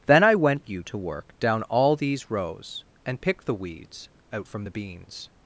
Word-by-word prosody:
"Then 145 +5 +10
I 220 +1 +9
went 145 -4 +2
you 95 -5 -8
to 95 - -10
work 90 - -9
down 110 -1 +2
all 135 +6 +4
these 140 -3 -3
rows - - -6 0.2
and 125 0 -5
pick 190 0 -2
the 130 - -2
weeds 90 -4 -12 0.2
out - - -7
from 105 -2 -10
the 100 - -10
beans." 95 -3 -12
120 Hz, 200 wpm, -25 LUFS, 100-145 Hz, 0.2 s, Then